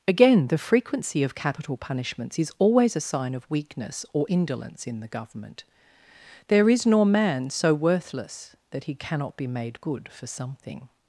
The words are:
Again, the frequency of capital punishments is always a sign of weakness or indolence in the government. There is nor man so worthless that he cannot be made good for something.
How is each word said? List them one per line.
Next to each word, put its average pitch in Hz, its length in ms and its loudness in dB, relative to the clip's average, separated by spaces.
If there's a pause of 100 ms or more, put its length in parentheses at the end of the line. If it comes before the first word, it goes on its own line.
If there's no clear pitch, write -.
Again, 196 400 6
the 160 100 0
frequency - 640 0
of 135 120 -4
capital 143 420 -6
punishments 127 640 -8
is 160 180 -2
always 233 380 4
a 156 60 -2
sign 131 340 -4
of 127 140 -12
weakness - 640 -6
or 147 140 0
indolence 135 580 -2
in 113 160 -8
the 113 60 -14
government. 110 560 -12 (840)
There 208 220 6
is 240 160 2
nor 214 180 6
man 196 460 2
so 160 240 2
worthless 156 840 -4 (140)
that 165 140 -8
he 147 100 -8
cannot 143 420 -6
be 139 100 -6
made 120 360 -8
good 127 260 -6
for - 180 -16
something. 131 640 -12 (180)